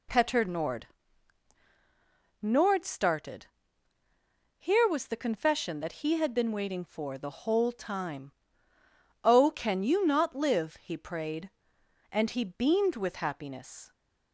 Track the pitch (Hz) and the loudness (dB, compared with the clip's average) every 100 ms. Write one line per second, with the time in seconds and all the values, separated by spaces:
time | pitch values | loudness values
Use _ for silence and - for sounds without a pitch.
0 | - 254 233 247 202 175 147 117 - _ | 2 2 2 0 0 -2 -4 -4 -10 _
1 | _ _ _ _ _ _ _ _ _ _ | _ _ _ _ _ _ _ _ _ _
2 | _ _ _ _ 208 247 381 381 - - | _ _ _ _ 0 4 4 2 -2 -2
3 | 180 156 - 101 - _ _ _ _ _ | 0 0 -6 -14 -18 _ _ _ _ _
4 | _ _ _ _ _ _ - 427 453 294 | _ _ _ _ _ _ 0 2 4 0
5 | - 226 240 214 - 196 - 151 156 - | -4 -6 -4 0 0 0 -4 -6 -8 -6
6 | 294 320 320 240 233 208 202 185 175 - | -2 0 0 0 -2 -4 -4 -6 -8 -8
7 | 143 135 143 - - 226 240 240 - 196 | -8 -6 -8 -8 -2 0 0 -4 -8 -6
8 | 180 139 139 _ _ _ _ _ _ _ | -6 -8 -14 _ _ _ _ _ _ _
9 | _ _ 220 247 294 - 226 185 208 370 | _ _ 6 6 6 2 -2 0 0 2
10 | 359 285 320 262 294 196 160 - - 160 | 4 2 0 0 0 2 0 -10 -10 -10
11 | - 170 156 156 190 _ _ _ _ _ | -6 -6 -6 -6 -10 _ _ _ _ _
12 | _ 214 220 247 202 - 254 370 403 247 | _ -2 0 -2 -6 0 2 4 2 0
13 | 190 - 156 139 143 127 - - - _ | -6 -2 -6 -4 -10 -12 -14 -20 -20 _
14 | _ _ _ | _ _ _